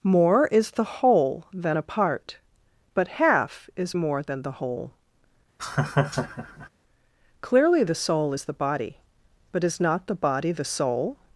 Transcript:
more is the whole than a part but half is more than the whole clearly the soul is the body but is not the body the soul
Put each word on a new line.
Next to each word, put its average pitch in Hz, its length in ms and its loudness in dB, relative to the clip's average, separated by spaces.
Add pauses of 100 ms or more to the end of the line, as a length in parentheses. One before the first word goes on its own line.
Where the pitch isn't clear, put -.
more 190 440 6
is 220 240 2
the - 300 -4
whole 170 520 4
than 170 240 -2
a 156 60 0
part - 560 -2 (560)
but 185 160 0
half 240 640 0
is 180 220 -6
more 151 260 -2
than 139 220 -8
the 135 180 -8
whole 123 320 -6 (2500)
clearly 302 420 4
the 165 120 0
soul 151 400 -2
is 139 100 -6
the - 160 -10
body 139 380 -4 (560)
but 175 100 0
is 170 160 -2
not 170 280 0
the 208 80 -4
body 147 360 -2
the 151 140 -6
soul 135 540 -4 (160)